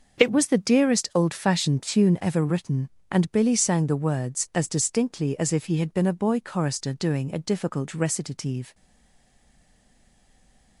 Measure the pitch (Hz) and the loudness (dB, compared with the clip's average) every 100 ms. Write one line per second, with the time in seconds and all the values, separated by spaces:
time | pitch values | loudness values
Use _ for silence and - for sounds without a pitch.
0 | _ - 240 269 285 226 - 247 277 233 | _ 2 4 4 2 0 4 4 4 0
1 | - 175 170 - 196 180 - 139 - 208 | 0 0 0 0 0 0 0 -2 0 2
2 | 196 175 185 160 151 175 - 135 135 - | 4 4 0 0 0 -2 -2 -4 -4 -12
3 | _ 190 165 214 226 233 - 170 151 143 | _ 0 2 2 2 2 2 2 2 0
4 | 156 139 127 131 - 180 156 156 - 226 | 0 -2 -4 -6 -4 -2 -2 -2 0 0
5 | 247 - 147 135 160 160 - 160 165 185 | -2 -2 -2 0 0 0 0 -2 0 0
6 | 185 180 208 233 - 185 147 - 135 135 | 0 2 0 0 -2 -2 -2 -2 -6 -2
7 | 170 139 131 165 156 196 170 151 139 160 | -2 0 -2 -6 -4 -2 -2 -4 -6 -2
8 | 160 - 151 139 143 127 127 _ _ _ | -2 -2 -6 -6 -4 -6 -8 _ _ _
9 | _ _ _ _ _ _ _ _ _ _ | _ _ _ _ _ _ _ _ _ _
10 | _ _ _ _ _ _ _ _ | _ _ _ _ _ _ _ _